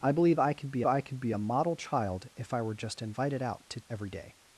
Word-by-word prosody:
I 135 - +6
believe 170 +1 +6
I 145 - +6
could 140 -1 -9
be 125 -3 0
I 135 +2 +5
could 135 -1 -9
be 120 -3 -1
a 105 - 0
model 130 +11 +2
child 100 - -2
if 125 - -10
I 120 -2 +1
were 110 -1 -2
just 110 +1 -6
invited 130 +5 -1
out 125 -2 -4
to 120 - -7
every 105 -4 -6
day. - - -12
125 Hz, 260 wpm, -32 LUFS, 110-140 Hz, -, I